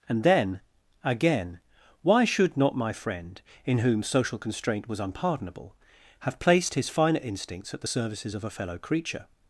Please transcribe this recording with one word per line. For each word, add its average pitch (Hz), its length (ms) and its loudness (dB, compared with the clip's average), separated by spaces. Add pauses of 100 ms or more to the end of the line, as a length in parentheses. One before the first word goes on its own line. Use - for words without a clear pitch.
And 113 140 0
then, 117 380 4 (420)
again, 117 560 0 (420)
why 220 220 6
should 190 320 2
not 135 200 2
my 113 160 -2
friend, 90 480 -6 (240)
in 127 160 2
whom 110 220 4
social 123 360 0
constraint 107 500 -4
was 107 120 -6
unpardonable, 101 760 -6 (440)
have - 200 -6
placed 175 340 4
his 131 140 -2
finer 160 320 2
instincts 98 540 -8
at - 80 -10
the - 60 -6
services 107 500 -4
of 104 100 -6
a 107 60 -6
fellow 87 280 -8
creature? - 480 -4 (240)